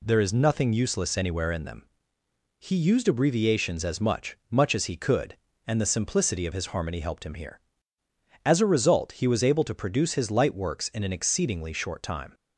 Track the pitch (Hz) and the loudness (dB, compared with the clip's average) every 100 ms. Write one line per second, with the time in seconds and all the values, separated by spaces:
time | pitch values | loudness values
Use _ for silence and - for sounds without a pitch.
0 | 110 113 98 113 147 143 127 110 123 - | 4 4 4 4 2 2 0 2 0 -2
1 | 87 - 92 82 82 82 78 57 _ _ | -2 -2 0 0 -2 -2 -6 -14 _ _
2 | _ _ _ _ _ _ - 190 160 240 | _ _ _ _ _ _ -4 0 2 4
3 | 233 120 143 120 110 110 - 85 87 82 | 2 2 0 2 2 2 -2 -4 -6 -2
4 | 110 - - - _ 120 143 104 - 85 | -2 -2 -6 -16 _ 0 2 0 -4 -6
5 | - 104 - - _ _ - 113 104 113 | 0 0 -2 -14 _ _ -4 -2 0 -2
6 | 101 196 190 90 85 92 - 95 82 87 | 0 -2 -2 -2 -4 -4 -4 -4 -4 -4
7 | 82 80 80 76 - - _ _ _ _ | -6 -8 -10 -10 -12 -16 _ _ _ _
8 | _ _ _ _ - 165 214 156 131 120 | _ _ _ _ 2 4 4 4 4 4
9 | 65 - 127 117 127 147 151 107 98 110 | 0 -2 2 4 4 2 0 -4 -2 0
10 | 165 - 107 107 139 95 92 73 - - | 0 0 0 2 2 0 -6 -4 -8 -4
11 | 98 90 - - 160 87 80 80 - 82 | -4 -2 -2 -2 -2 -2 -6 -6 -6 -8
12 | - 78 69 _ _ | -6 -8 -8 _ _